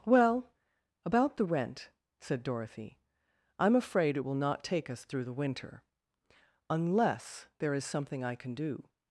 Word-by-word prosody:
"Well, 245 +1 +7 0.6
about 260 +4 +3
the 220 - +3
rent," 160 - -3 0.3
said 130 -4 -4
Dorothy. 115 -4 -7 0.6
"I'm 195 +6 +7
afraid 180 - +3
it 135 - -2
will 135 +1 -2
not 140 +1 0
take 165 -6 -2
us 125 - -9
through 130 -3 -4
the 125 - -8
winter, 135 -1 -5 0.9
unless 175 +8 +1
there 150 -2 0
is 140 -1 -2
something 145 -3 -4
I 125 0 -3
can 125 0 -9
do. 150 -3 -6
145 Hz, 150 wpm, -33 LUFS, 130-195 Hz, 0.9 s, Well